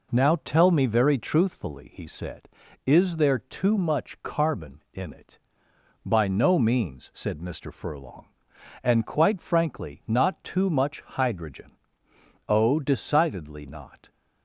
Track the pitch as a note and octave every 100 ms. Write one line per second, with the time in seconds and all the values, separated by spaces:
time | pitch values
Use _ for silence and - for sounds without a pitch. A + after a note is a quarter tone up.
0 | _ A#2+ C#3 E3 - D#3+ F#3 E3 C3 A2+
1 | C3+ C#3 - D#3+ F#3 - F2 C#2 C2+ -
2 | D#2+ - D#2 A#1 - _ - - - D#3
3 | F#3+ E3 C#3+ C3 _ - G3 G#3+ E3+ C#3+
4 | - - - - D#3 B2+ D2 D2+ _ -
5 | F2 C2 - _ _ _ _ _ _ _
6 | - A2+ G2+ F#2+ C#3+ F3 A2+ B2+ E2+ C2
7 | - - G#2 D#2 F2+ F2 - - F2+ D2
8 | C2+ - - _ _ _ - - B2 A#2
9 | - - E3+ G#3 - E3 E3 - D2+ C#2+
10 | - A#2 E3 - - F#3 F#3+ D3 C#3+ -
11 | - - C3 F2+ D#2+ C#2+ - _ _ _
12 | _ _ _ _ - G#2+ A2+ D3+ C#3 C3+
13 | - D3+ E3+ G2+ D2 D2+ C#2+ D2+ D2 -
14 | - _ _ _